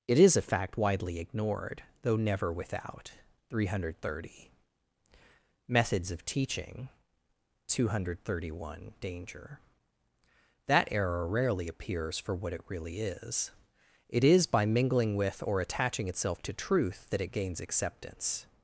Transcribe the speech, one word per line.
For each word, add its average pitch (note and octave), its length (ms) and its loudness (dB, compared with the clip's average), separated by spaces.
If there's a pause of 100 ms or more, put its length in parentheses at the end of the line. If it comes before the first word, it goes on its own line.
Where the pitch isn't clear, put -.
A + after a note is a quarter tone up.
It A#2+ 120 6
is F#3 160 10
a G2+ 60 4
fact F#2+ 380 -2
widely F#2 420 0
ignored, G2+ 640 -4 (200)
though A2+ 120 2
never G2+ 380 0
without - 580 -8 (380)
(three A2 160 2
hundred E2+ 340 -2
thirty) - 500 -8 (1200)
Methods G#2+ 420 2
of E2 140 -6
Teaching - 640 -4 (800)
two A#2 220 0
hundred F2+ 340 -2
thirty E2+ 460 -6
one F#2 320 -14
danger, F2+ 580 -10 (1080)
that D3+ 220 4
error F2 380 0
rarely G2+ 400 0
appears D#2+ 500 -4
for - 160 -4
what F2+ 200 -4
it - 160 -8
really E2+ 320 -6
is. - 500 -6 (560)
It B2 160 2
is E3 240 8
by G#2 180 4
mingling A#2 520 2
with G2 280 0
or G2 140 2
attaching A#2 480 -2
itself F2+ 360 -4
to G2 100 -6
truth - 560 0
that G2 120 -2
it F2+ 120 -4
gains F#2 260 -4
acceptance. - 840 -6 (180)